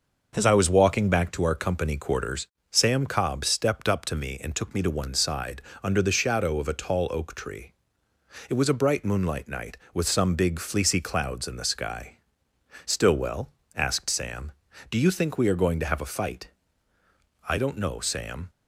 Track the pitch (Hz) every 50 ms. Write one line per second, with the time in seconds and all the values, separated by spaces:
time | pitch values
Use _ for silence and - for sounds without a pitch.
0 | _ _ _ _ _ _ - 113 104 110 107 101 95 85 90 95 98 95 - 117
1 | 104 98 92 85 87 85 - - 85 82 78 - - 92 90 85 85 78 76 71
2 | - - 69 62 60 60 67 - - _ _ _ _ _ - - - 113 123 135
3 | 139 135 - 113 95 82 69 71 - - - - - 113 110 - - 107 98 -
4 | - - 90 78 69 65 67 65 - 78 78 - 107 - - 101 87 90 76 76
5 | 69 65 64 - - - 76 69 60 64 - - - - - - - 95 95 101
6 | 92 98 - - - 123 117 113 98 82 76 76 71 76 76 - - - 92 90
7 | 87 - - 80 78 - - - - - 50 - - - _ _ _ _ _ _
8 | _ _ _ _ _ _ - - - - 131 123 139 139 143 120 135 139 147 -
9 | - 101 101 98 92 85 76 67 64 - 67 62 57 57 - - - - _ 87
10 | 85 - - 107 95 92 87 80 92 87 82 82 - - - 104 101 - - 90
11 | - - - 82 71 65 64 60 - - 64 60 - - - - 60 55 58 58
12 | 58 - - _ _ _ _ _ _ _ _ _ _ _ - - - - - -
13 | 120 98 78 67 64 58 60 82 - - _ _ _ _ _ - 76 69 - -
14 | - - - - - 60 58 60 67 76 - _ _ _ - - - - - 113
15 | 139 185 185 - 170 156 - - 123 104 95 87 95 87 85 82 78 71 73 71
16 | 69 - - - 101 76 62 - - - _ _ _ _ _ _ _ _ _ _
17 | _ _ _ _ _ _ _ _ _ - 85 101 127 139 - - 101 78 60 57
18 | 60 - - 62 57 53 62 71 87 90 _ _ _